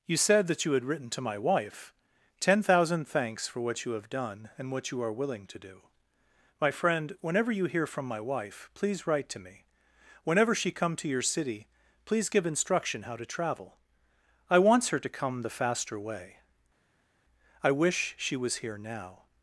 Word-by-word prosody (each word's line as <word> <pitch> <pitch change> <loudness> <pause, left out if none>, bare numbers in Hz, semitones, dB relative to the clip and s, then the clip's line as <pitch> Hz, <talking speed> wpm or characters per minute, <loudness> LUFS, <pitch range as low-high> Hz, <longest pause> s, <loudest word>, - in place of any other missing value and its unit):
You 165 - 0
said 210 +2 +7
that 165 -1 0
you 155 - +1
had 130 -2 +2
written 140 -3 -4
to 135 - -3
my 110 -5 -4
wife 100 - -1 0.5
ten 195 +3 +5
thousand 175 -5 +4
thanks 120 -8 -2
for 125 - -8
what 120 -1 -3
you 120 - -4
have 110 -1 -7
done 110 -5 -7
and 130 -1 -8
what 130 0 -4
you 130 -3 -5
are 115 -2 -3
willing 125 -4 -5
to - - -14
do. 95 -1 -19 0.8
My 150 -2 +3
friend 165 +3 0
whenever 205 +9 +1
you 195 -5 0
hear 165 -3 0
from 145 -1 -7
my 110 -3 -6
wife 105 -4 -6
please 200 -4 -3
write 150 -4 0
to - - -7
me. 95 0 -20 0.6
Whenever 225 +8 +5
she 180 - 0
come 170 -1 -1
to 160 - -5
your 130 -4 -1
city 120 -6 -1 0.4
please 215 -1 +1
give 205 -4 +3
instruction 165 - 0
how 120 +2 -9
to 115 0 -10
travel. 155 - -5 0.7
I 180 - +8
wants 235 +6 +7
her - - 0
to - - -6
come 130 -4 -5
the 115 - -4
faster 120 -3 -2
way. 100 -3 -10 1.2
I - - +5
wish 170 +6 +2
she 145 - -2
was 125 -2 -1
here 110 -4 -8
now. 105 -3 -12
135 Hz, 190 wpm, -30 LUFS, 110-170 Hz, 1.2 s, I